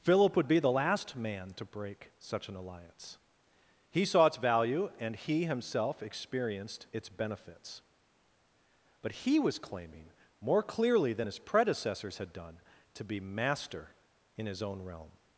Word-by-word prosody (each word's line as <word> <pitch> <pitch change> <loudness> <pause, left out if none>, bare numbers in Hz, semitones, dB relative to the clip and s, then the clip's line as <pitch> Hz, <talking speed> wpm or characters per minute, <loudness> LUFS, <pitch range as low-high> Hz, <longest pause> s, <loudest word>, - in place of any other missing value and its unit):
Philip 190 +2 +7
would 180 - +4
be 160 +1 +7
the 145 - +4
last 150 +7 +1
man 105 -6 -6
to 105 +5 -11
break 100 0 -11
such - - -7
an - - -10
alliance. 90 -2 -14 0.7
He 175 - +2
saw 185 -4 +7
its 155 - +4
value, 125 - +2
and 110 -1 -5
he 155 +9 0
himself 135 -8 -2
experienced 110 -5 -6
its 110 0 -8
benefits. 105 +1 -8 1.2
But - - -5
he 280 +5 +2
was 305 - +2
claiming, 80 -4 -13 0.3
more 155 - +3
clearly 225 - +3
than 115 0 -3
his 100 - -7
predecessors - - +1
had - - -9
done, 85 +1 -15 0.3
to - - -10
be 105 -2 -6
master 110 +9 -3 0.5
in 110 0 -6
his 100 +1 -6
own 100 -2 -6
realm. 80 -4 -14
110 Hz, 150 wpm, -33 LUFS, 95-155 Hz, 1.2 s, Philip